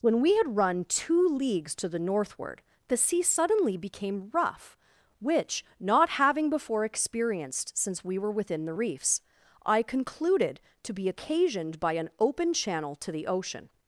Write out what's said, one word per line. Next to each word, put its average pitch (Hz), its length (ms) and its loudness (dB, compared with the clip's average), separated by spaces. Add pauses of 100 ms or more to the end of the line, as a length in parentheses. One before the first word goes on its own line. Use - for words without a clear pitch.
When 233 180 4
we 330 160 6
had 320 220 2
run 180 280 2
two 339 420 2
leagues 254 480 0
to - 120 -4
the 170 120 -4
northward 196 600 -2 (260)
the 247 100 0
sea 349 240 2
suddenly 339 560 2
became 196 560 -6
rough - 440 -4 (440)
which, 285 420 0 (160)
not 240 300 4
having 285 400 2
before 233 340 -2
experienced 214 920 -4
since - 260 -4
we 185 140 -2
were 208 140 -2
within 185 340 -2
the 160 80 -4
reefs, 170 500 -2 (440)
I 220 180 2
concluded 262 760 0 (220)
to 226 100 -8
be 190 160 -2
occasioned 196 720 -2
by 165 120 2
an 165 160 -2 (100)
open 330 340 2
channel 156 420 -2
to - 160 -8
the 156 160 -4
ocean. 180 420 -4 (200)